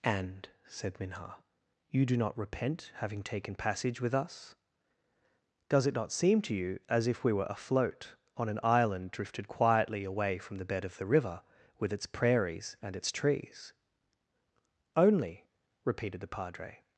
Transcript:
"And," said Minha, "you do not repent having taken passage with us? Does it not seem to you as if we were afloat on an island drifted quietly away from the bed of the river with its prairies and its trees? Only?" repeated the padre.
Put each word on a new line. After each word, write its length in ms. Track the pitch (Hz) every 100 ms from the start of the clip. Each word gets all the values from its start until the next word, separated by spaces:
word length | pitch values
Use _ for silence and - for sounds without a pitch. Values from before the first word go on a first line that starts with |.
"And," 460 | 120 101 92 95 - _
said 340 | _ - 98 -
Minha, 380 | 95 90 - - _ _ _ _ _
"you 160 | 131
do 120 | 131 123
not 200 | 107 -
repent 540 | 101 - 120 170 -
having 280 | - 104 101
taken 320 | 98 104 104
passage 460 | 98 113 98 127 117
with 120 | 120
us? 420 | 131 170 - - - _ _ _ _ _ _ _ _ _ _ _
Does 160 | 143
it 80 | 135
not 180 | 127 110
seem 300 | - 175 220
to 120 | 208
you 240 | 101 90 92 _
as 180 | 117 117
if 160 | 113
we 80 | 123
were 140 | 101 95
afloat 680 | 101 - 131 117 - - - _
on 140 | - 113
an 100 | 107
island 480 | 113 120 113 95 92
drifted 360 | - 101 - 101
quietly 560 | - 117 113 110 107
away 340 | 95 98 101 92
from 200 | - 95
the 80 |
bed 180 | 92 95
of 140 | 92 -
the 80 |
river 360 | 98 151 117 85 _ _ _ _
with 140 | 104
its 120 | 104
prairies 720 | - - 120 123 92 87 - -
and 140 | 101
its 160 | 92 -
trees? 640 | - 147 139 - - - _ _ _ _ _ _ _ _ _ _ _ _
Only?" 520 | - 196 202 92 92 _ _ _ _
repeated 360 | - - 104 95
the 60 | 98
padre. 560 | - 90 87 90 - _